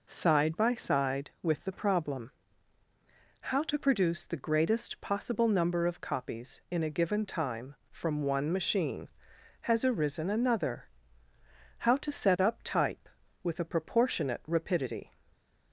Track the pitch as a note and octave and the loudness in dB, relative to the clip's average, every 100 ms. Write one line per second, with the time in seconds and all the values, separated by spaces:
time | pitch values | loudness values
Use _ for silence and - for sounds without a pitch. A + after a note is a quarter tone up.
0 | _ - F3+ D3+ D#3 D#3+ A3+ A#3+ - D3 | _ 0 4 4 2 2 0 0 0 2
1 | C3+ C3+ C#3+ _ E3+ D3+ - - G3+ F#3 | 2 -2 -6 _ -2 0 -2 -2 0 2
2 | D3+ C3+ A#2 _ _ _ _ _ _ _ | 0 -6 -8 _ _ _ _ _ _ _
3 | _ _ _ _ - C4 D#4 D4 C#4 G3+ | _ _ _ _ -4 -2 -2 0 2 4
4 | F3 E3+ - C#3+ - D#3 E3 A3+ - - | 2 0 -6 -6 0 2 4 0 -2 -10
5 | - G3+ - A3+ A#3 G3 E3+ E3+ E3+ E3+ | -4 -4 -2 0 2 4 2 2 -2 -2
6 | - C#3 - A2+ B2 - _ F3 D#3 D3 | -6 -4 -4 -8 -8 -14 _ -2 -2 0
7 | E3 G#3 G#3 - C#3 A2+ C3 - _ - | 0 0 -2 -2 -2 -4 -8 -16 _ -6
8 | E3 D3+ C#3 C#3 D3 F#3 - G3+ D3+ F#2 | -2 0 0 0 0 -2 0 0 0 -4
9 | - _ - - - _ - A3+ C4 G#3 | -10 _ -20 -20 -20 _ -2 2 2 2
10 | D3 D3+ E3+ G#3+ B3 A3 C#3 B2 - - | 0 0 -2 0 0 0 0 -4 -12 -20
11 | _ - - _ - - - - A#3 C4+ | _ -20 -20 _ -20 -20 -20 -2 0 2
12 | - - G3+ F3+ F#3+ - - F3+ C3+ - | 0 0 2 4 2 0 -2 0 0 -2
13 | - _ _ _ F3 D#3+ E3+ E3 - A#3 | -16 _ _ _ -4 -4 -2 -2 0 2
14 | B3 - C#3 A#2+ - E3 - F3 C3 A2 | 2 0 -2 -2 -2 -2 0 -2 0 -6
15 | - _ _ _ _ _ _ | -10 _ _ _ _ _ _